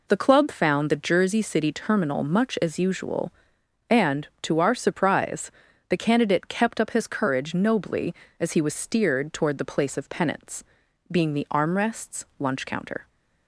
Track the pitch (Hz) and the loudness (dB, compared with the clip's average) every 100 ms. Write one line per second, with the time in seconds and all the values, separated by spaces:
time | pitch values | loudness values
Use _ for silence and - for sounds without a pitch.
0 | _ 202 - 269 294 - 160 143 147 151 | _ 2 6 6 4 2 2 2 0 -2
1 | - 175 190 220 202 165 151 - - 214 | 2 2 2 0 0 -2 -2 -4 0 0
2 | 151 143 143 190 262 - 170 151 185 185 | 0 -2 0 0 0 -2 -4 0 -2 -2
3 | - 82 - _ _ _ _ _ _ 240 | -4 -4 -6 _ _ _ _ _ _ 4
4 | 165 143 151 _ - 160 180 247 - - | 4 0 -6 _ -2 2 2 2 -2 2
5 | 190 170 - - - _ _ _ _ 185 | 2 2 0 -6 -12 _ _ _ _ -2
6 | - 233 220 185 - - 233 - 220 - | 2 4 4 2 0 0 0 2 -2 -2
7 | - - 147 131 151 180 208 226 - - | -4 -4 0 0 -2 0 2 0 -2 -4
8 | - - - _ 165 175 151 - - 226 | -4 -8 -20 _ -2 0 0 -4 -4 0
9 | 190 131 151 - 151 139 139 - 139 - | 2 0 -4 -2 -2 -2 -4 -2 -2 -4
10 | - - 165 - - - - _ _ _ | -10 -2 -2 -2 -12 -16 -16 _ _ _
11 | _ 175 160 147 - 147 156 185 214 - | _ 0 0 -2 -2 0 0 0 -2 -4
12 | - - - _ 139 131 - 110 - - | -12 -14 -16 _ -4 -4 -6 -8 -8 -12
13 | - _ _ _ | -12 _ _ _